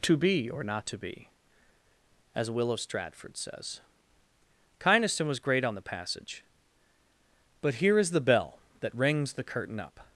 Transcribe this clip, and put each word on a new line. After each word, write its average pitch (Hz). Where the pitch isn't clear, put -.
'"To 160
be 151
or 143
not 104
to 107
be?" -
as 113
Will 120
of 110
Stratford -
says. -
Kynaston 202
was 139
great 131
on 117
the 95
passage. -
But 143
here 196
is 185
the 165
bell 113
that 113
rings 143
the 127
curtain 110
up. -